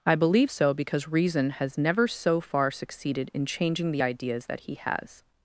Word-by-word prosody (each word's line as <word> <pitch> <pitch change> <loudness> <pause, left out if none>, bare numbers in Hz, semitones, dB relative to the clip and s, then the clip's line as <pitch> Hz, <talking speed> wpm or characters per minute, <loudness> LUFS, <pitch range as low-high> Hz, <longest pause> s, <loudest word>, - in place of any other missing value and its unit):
I 160 - +6
believe 195 - +5
so 145 - +3
because 145 +1 -3
reason 160 -4 +2
has 135 0 -5
never 170 +11 +3
so 170 -7 +1
far 140 -4 0
succeeded 135 -1 -6
in 140 - -2
changing 165 +3 -1
the 140 -3 0
ideas 125 -1 -2
that - - -7
he - - -9
has. - - -6
145 Hz, 190 wpm, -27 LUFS, 135-165 Hz, -, I